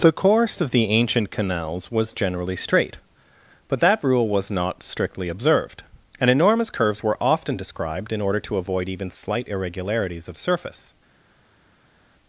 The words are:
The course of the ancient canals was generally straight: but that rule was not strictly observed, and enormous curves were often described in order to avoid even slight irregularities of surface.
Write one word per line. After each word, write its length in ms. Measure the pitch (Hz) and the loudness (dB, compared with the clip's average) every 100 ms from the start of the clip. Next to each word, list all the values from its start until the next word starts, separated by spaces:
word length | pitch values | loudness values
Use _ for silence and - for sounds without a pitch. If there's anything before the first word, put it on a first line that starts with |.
The 100 | 165 | 4
course 500 | - 190 220 233 - | 4 2 4 2 0
of 100 | 143 | 0
the 140 | 123 | 2
ancient 440 | 107 110 117 120 104 | 4 2 2 0 0
canals 600 | - 98 87 80 87 - | -2 -2 -2 -2 -6 -2
was 200 | 113 110 | -2 -2
generally 440 | - 95 90 90 | -2 -2 0 -4
straight: 420 | 92 - 185 95 - _ _ _ _ _ _ _ | -4 0 0 0 -8 _ _ _ _ _ _ _
but 140 | 127 | 2
that 220 | 170 214 | 2 4
rule 240 | 135 127 113 | 2 2 4
was 220 | 101 - | 0 0
not 320 | 98 90 - | 0 0 -4
strictly 480 | - - 95 - 90 | -10 -4 -4 -2 -6
observed, 540 | 87 135 139 - - - - _ - | 0 2 2 0 -14 -20 -20 _ 2
and 80 | 123 | 4
enormous 440 | 131 180 226 226 | 6 4 2 -2
curves 320 | - 107 104 | 0 0 2
were 180 | 110 104 | -2 0
often 340 | 123 160 - | 2 0 -2
described 560 | 107 - - 80 82 110 | -6 -8 -6 -4 -4 -4
in 80 | 107 | -2
order 200 | 101 104 | 0 -2
to 180 | - 101 | -2 -4
avoid 320 | 92 92 92 | 0 -2 -2
even 220 | 92 95 | -6 -6
slight 360 | - - 107 - | -8 -4 -4 -4
irregularities 800 | 98 92 90 92 113 95 85 82 | -4 -4 -4 -2 -2 -2 -6 -12
of 120 | 85 | -8
surface. 560 | - 180 - - - _ _ _ _ _ _ _ _ _ _ _ _ _ | -2 -2 -4 -14 -18 _ _ _ _ _ _ _ _ _ _ _ _ _